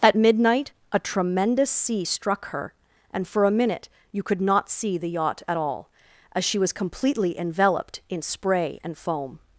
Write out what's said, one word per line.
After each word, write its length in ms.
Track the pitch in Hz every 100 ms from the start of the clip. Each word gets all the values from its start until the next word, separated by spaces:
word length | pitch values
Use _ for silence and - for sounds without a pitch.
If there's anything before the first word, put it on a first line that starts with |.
At 140 | 220 214
midnight 560 | 220 226 233 247 285 _ _
a 80 | 196
tremendous 680 | - 196 180 185 202 247 277
sea 360 | - - 220
struck 420 | 170 - 208 202 -
her, 240 | 143 - _ _ _ _
and 140 | 196 180
for 180 | 214
a 60 | 202
minute 380 | 214 240 170 - _ _
you 100 | 202
could 180 | - 190
not 300 | 190 196 -
see 260 | - 220 175
the 140 | 170
yacht 320 | 170 156 - -
at 100 |
all, 340 | 165 151 127 - _ _ _ _
as 100 | 185
she 160 | - 208
was 140 | 190
completely 680 | - 185 - 262 254 180 -
enveloped 640 | 175 165 196 170 - - _
in 120 | 180
spray 580 | - - 190 185 156 -
and 140 | 170 160
foam. 420 | - 156 135 151 _